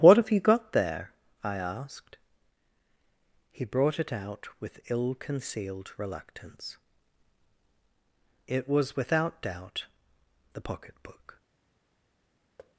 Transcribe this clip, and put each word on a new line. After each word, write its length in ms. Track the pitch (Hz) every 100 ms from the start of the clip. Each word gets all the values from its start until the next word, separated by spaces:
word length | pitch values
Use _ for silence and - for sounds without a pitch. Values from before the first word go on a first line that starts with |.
"What 160 | 165 208
have 140 | 220
you 80 | 208
got 320 | 214 233 -
there?" 420 | 120 90 80 87 _ _ _
I 140 | 107 98
asked. 600 | 90 101 139 - _ - _ _ _ _ _ _ _ _ _ _ _ _ _
He 140 | -
brought 340 | 117 127 143 151
it 120 | 156
out 360 | 107 98 104 - -
with 300 | 107 - -
ill 240 | 120 123
concealed 800 | 131 - 139 - 113 95 95 95
reluctance. 800 | - 101 80 - - 85 73 - - _ _ _ _ _ _ _ _ _ _ _ _ _ _ _ _ -
It 200 | 127 131
was, 280 | 143 139
without 480 | - 123 160 165 -
doubt, 420 | - 90 92 - - _ _ _ _ _ _
the 80 | -
pocketbook. 760 | - 98 - _ - - - - _ _ _ _ _ _ _ _ _ _ _ - -